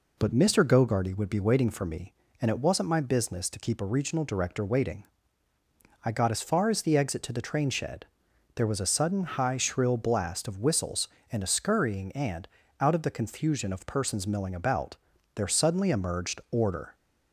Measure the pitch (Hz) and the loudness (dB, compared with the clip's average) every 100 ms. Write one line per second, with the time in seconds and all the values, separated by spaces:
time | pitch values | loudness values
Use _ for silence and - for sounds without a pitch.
0 | _ _ 107 110 202 - 143 131 120 98 | _ _ 0 4 4 6 6 6 6 2
1 | 92 95 101 104 98 131 117 - 87 80 | 0 -2 -2 0 2 4 2 -2 -6 -6
2 | 95 _ _ _ 113 110 151 190 185 165 | -10 _ _ _ -2 2 2 2 2 0
3 | 131 127 - 87 - - - 117 98 127 | 2 0 0 -4 -6 -6 -4 -4 0 -2
4 | 143 160 147 98 87 - 101 127 - 95 | 0 -2 -2 0 0 -2 0 0 0 -6
5 | - _ _ _ _ _ _ _ _ _ | -16 _ _ _ _ _ _ _ _ _
6 | 117 110 117 - - 165 214 214 - 147 | -4 2 2 0 0 2 2 0 2 2
7 | 139 - - 123 - 151 143 - - - | 2 -4 -6 -8 -4 -2 0 -2 -6 -10
8 | - _ _ _ _ - 110 101 95 - | -16 _ _ _ _ -2 0 0 -2 0
9 | 156 196 175 - 127 131 - - 123 123 | 0 0 -2 0 0 0 -2 0 2 2
10 | 113 117 87 - - 98 127 160 - - | 2 0 0 -6 -8 -2 0 0 -2 -6
11 | - _ _ 110 92 - - 220 131 98 | -6 _ _ -6 -2 -2 0 0 0 -2
12 | 95 135 135 85 98 _ _ _ 139 165 | -6 -4 -4 -6 -12 _ _ _ 2 2
13 | 151 - 110 - 156 147 98 92 - 139 | -2 -4 -6 -2 -2 -2 -4 -6 -4 -4
14 | 131 107 98 101 95 90 123 104 64 - | -2 -4 -2 -2 -4 -2 -2 -2 -4 -14
15 | _ _ _ - 101 - 156 180 196 117 | _ _ _ -6 0 2 2 2 0 0
16 | 92 87 90 - _ 120 107 80 62 _ | 0 -2 -4 -8 _ 0 0 0 -10 _
17 | _ _ _ | _ _ _